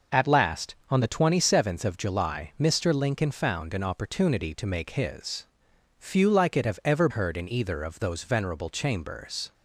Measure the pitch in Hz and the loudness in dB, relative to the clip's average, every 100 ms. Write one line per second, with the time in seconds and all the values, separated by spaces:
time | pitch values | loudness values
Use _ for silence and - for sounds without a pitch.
0 | _ 131 139 143 92 80 - - _ 131 | _ 2 6 4 4 -2 -10 -14 _ 0
1 | 120 - 160 180 - 185 107 85 107 85 | 2 2 2 4 4 4 2 -2 -4 -2
2 | 104 95 82 76 78 - 156 - 175 143 | -2 0 -2 -4 -10 -2 0 2 0 0
3 | 139 143 151 - 143 85 80 95 95 90 | -2 0 -2 0 -2 -2 -4 -4 -4 -4
4 | 104 - 185 110 85 - 104 87 82 - | -6 0 2 2 -2 -4 -4 -4 -4 -4
5 | 95 - - - - _ _ _ _ _ | -4 -6 -10 -10 -12 _ _ _ _ _
6 | - 190 202 202 180 143 113 98 147 151 | -2 2 4 6 4 2 0 0 0 4
7 | 165 120 90 82 90 123 101 76 78 - | 2 2 -2 -2 -4 -4 -2 -4 -6 -4
8 | 98 85 - 117 95 80 82 - 147 101 | -4 -4 -2 -2 0 -4 -6 -4 -2 -2
9 | 80 82 - - - _ | -6 -12 -10 -10 -10 _